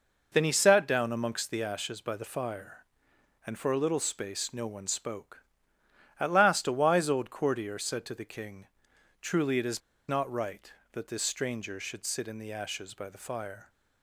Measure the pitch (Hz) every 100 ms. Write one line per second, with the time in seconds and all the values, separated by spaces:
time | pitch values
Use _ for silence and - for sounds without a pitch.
0 | _ _ _ 156 156 - 196 202 143 127
1 | 117 117 117 113 - 113 110 101 - 110
2 | - 107 110 135 120 101 95 - _ _
3 | _ _ _ _ - 113 143 135 156 156
4 | - - 101 98 - 123 113 101 95 -
5 | - 104 - - _ _ _ _ _ _
6 | _ _ 151 180 202 170 - 127 151 175
7 | 151 131 117 - 143 120 104 101 - 123
8 | - 113 107 - 107 98 101 _ _ _
9 | _ _ - 175 143 127 120 113 _ _
10 | - 139 131 120 104 90 - - _ 123
11 | - 110 - - 127 117 104 95 - 107
12 | - - 110 110 110 107 101 - 95 -
13 | 98 98 - 120 101 104 - _ _ _